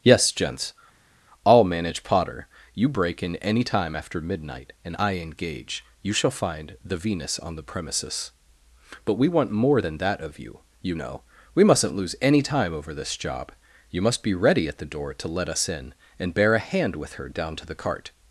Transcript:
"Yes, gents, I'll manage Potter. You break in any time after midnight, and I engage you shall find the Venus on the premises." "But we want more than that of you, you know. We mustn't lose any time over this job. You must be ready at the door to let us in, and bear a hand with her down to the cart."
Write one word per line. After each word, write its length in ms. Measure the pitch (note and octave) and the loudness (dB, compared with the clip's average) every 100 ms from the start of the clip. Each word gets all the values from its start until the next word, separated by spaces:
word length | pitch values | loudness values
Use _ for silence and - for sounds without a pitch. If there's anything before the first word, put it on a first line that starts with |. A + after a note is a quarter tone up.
"Yes, 280 | B2 A#2 - | 10 8 6
gents, 420 | - D#2 C2 - - _ _ _ _ _ _ | 0 -4 -4 -10 -12 _ _ _ _ _ _
I'll 200 | G2+ A#2+ | 8 8
manage 400 | F#2+ E2+ E2+ - | 8 2 -2 -6
Potter. 420 | - G2 D#2+ B1 - - - | 2 2 2 -6 -16 -20 -14
You 160 | - C3 | 0 0
break 360 | A#2 F2 E2+ | 2 0 -2
in 100 | F#2 E2+ | -6 -4
any 280 | G2+ A2+ | 0 0
time 320 | B2 G#2+ E2 | 2 0 -2
after 260 | D2+ - F2 | -6 -6 -6
midnight, 540 | E2 F#2 D2+ C2 C2+ - | -4 -6 -6 -12 -16 -16
and 100 | F2 E2+ | -12 -2
I 220 | G2+ F#2 | -2 -2
engage 680 | E2 D2 E2+ C2 - - - _ | -8 -8 -8 -8 -10 -12 -14 _
you 100 | G2 | -4
shall 200 | G#2 C#3+ | 0 0
find 440 | - F#2+ D#2 D#2 E2+ | 0 -6 -6 -12 -16
the 120 | F2 F#2 | -8 -4
Venus 420 | G#2 F#2+ C#2 - | -4 -4 -4 -8
on 160 | E2 | -8
the 80 | D#2+ | -10
premises." 720 | D2+ F#2 D#2+ - - - - _ _ _ _ _ - - | -8 -10 -6 -6 -6 -8 -10 _ _ _ _ _ -20 -8
"But 100 | - | -2
we 140 | G#2 D3+ | 2 4
want 240 | E3+ B2+ | 4 2
more 280 | G#2 B2+ C3+ | 2 4 4
than 200 | F2 D#2 | 2 -2
that 240 | F#2+ F2 | -2 -2
of 180 | D#2 D2 | -8 -10
you, 220 | - - _ _ | -16 -16 _ _
you 140 | F#2 E2 | -4 -4
know. 280 | - C#3 _ - - | -6 -10 _ -20 -4
We 120 | - G#3 | 4 6
mustn't 320 | C#3+ - G2+ | 6 2 -2
lose 180 | F2+ - | -6 0
any 200 | C3 D3 | 2 4
time 320 | C#3 D3 F#2 | 2 -2 -2
over 200 | D#2 D2+ | -4 -8
this 240 | D2 - - | -10 -8 -6
job. 340 | - C2 - - _ _ _ | -6 -6 -10 -16 _ _ _
You 100 | F2 | 0
must 220 | G#2+ A#2+ | 0 0
be 100 | A2 | -2
ready 360 | F#2 A#2 E3+ D#2 | 2 2 2 -2
at 80 | - | -6
the 80 | D2+ | -10
door 280 | D2 C#2+ - | -8 -8 -8
to 120 | E2+ | -6
let 220 | E2+ F2 | -4 -4
us 180 | - - | -4 -4
in, 260 | E2 - - _ - | -6 -10 -18 _ -8
and 160 | F2+ | -4
bear 200 | F#2 G#2 A2 | 4 4 4
a 40 | |
hand 360 | - F#3+ B2+ D#2 | 0 -2 -2 -4
with 200 | C#2 - | -10 -10
her 120 | C#2 | -10
down 300 | E2+ D#2+ D#2 | -6 -6 -8
to 80 | - | -10
the 100 | D2 | -6
cart." 360 | F2+ - - _ _ | -6 -6 -10 _ _